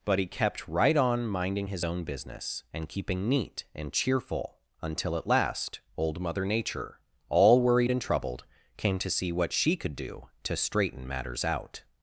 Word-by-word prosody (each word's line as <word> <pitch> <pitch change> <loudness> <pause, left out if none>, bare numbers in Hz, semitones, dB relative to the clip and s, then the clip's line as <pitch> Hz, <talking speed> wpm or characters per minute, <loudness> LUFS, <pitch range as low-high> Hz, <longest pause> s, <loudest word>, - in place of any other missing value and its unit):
But 100 -2 +2
he 95 - +1
kept 90 - -2
right 155 - +4
on 120 -3 +3
minding 100 0 -2
his 95 -3 -3
own 85 +1 -2
business 70 -5 -5
and 80 -1 -6
keeping 95 +1 -3
neat 135 -5 0
and 75 -2 -7
cheerful, 130 0 0 0.2
until 80 -1 -2
at - - -7
last - - +1 0.2
Old 80 +2 -2
Mother 90 +2 -2
Nature, 110 +3 -2 0.3
all 100 - +8
worried 125 0 +4
and 125 0 +1
troubled, 60 -10 -2 0.3
came 95 -3 0
to 95 - -3
see 90 +1 +2
what 85 0 0
she 165 +4 +3
could 75 - -5
do - - -9
to - - -2
straighten 65 0 +1
matters 65 -2 -3
out. - - -3
95 Hz, 175 wpm, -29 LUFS, 80-115 Hz, 0.3 s, all